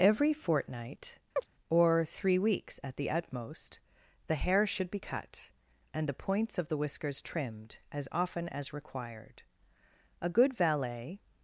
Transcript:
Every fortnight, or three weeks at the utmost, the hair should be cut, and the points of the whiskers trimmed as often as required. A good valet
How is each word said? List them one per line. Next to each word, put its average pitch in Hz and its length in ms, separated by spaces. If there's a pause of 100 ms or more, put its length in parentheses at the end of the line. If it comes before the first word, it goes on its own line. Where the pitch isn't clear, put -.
Every 220 320
fortnight, 135 840 (500)
or 165 360
three 185 320
weeks - 460
at 131 140
the 143 120
utmost, 135 680 (480)
the 160 80
hair 190 320
should 185 240
be 202 80
cut, - 540 (420)
and 156 160
the - 140
points 208 340
of 165 120
the 151 100
whiskers 147 420
trimmed 110 560 (160)
as 143 180
often 170 380
as 143 240
required. 117 680 (800)
A 175 80
good 254 240
valet 143 680 (220)